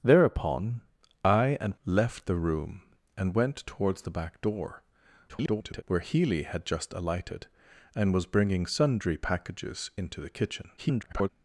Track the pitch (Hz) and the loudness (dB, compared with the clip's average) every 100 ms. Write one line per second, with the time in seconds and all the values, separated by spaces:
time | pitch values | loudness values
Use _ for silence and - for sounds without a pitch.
0 | 117 170 147 - 78 65 107 120 _ _ | 8 8 8 2 -2 -2 -4 -6 _ _
1 | _ _ 95 107 131 147 104 - - 92 | _ _ 4 4 4 0 -4 -4 2 2
2 | 120 - - 87 82 78 78 95 _ _ | 2 -2 -2 0 2 0 -4 -12 _ _
3 | _ - 92 101 127 139 - - 98 92 | _ -4 0 2 0 -2 -14 -2 -2 -2
4 | - 85 82 _ 107 104 80 - _ _ | -6 -6 -8 _ -4 -2 -8 -12 _ _
5 | _ _ _ - 196 107 - - - 90 | _ _ _ -6 -2 -2 -4 -14 -2 -2
6 | - 156 170 82 - 85 - 80 - - | 0 0 2 0 -2 -8 -4 -6 -4 -6
7 | 85 85 - - - _ - - - - | -4 -4 -6 -14 -16 _ -20 -20 -10 0
8 | 101 92 87 104 101 92 87 - 147 117 | 2 2 2 2 2 0 -2 2 2 2
9 | 90 78 - 90 - 90 62 - - - | 0 -2 -2 -2 -4 -10 -10 -10 -10 -8
10 | 87 - 76 - 104 - - - - 127 | -8 -8 -12 -4 -4 -4 -14 -6 -2 -2
11 | - - 101 _ | -4 -2 -4 _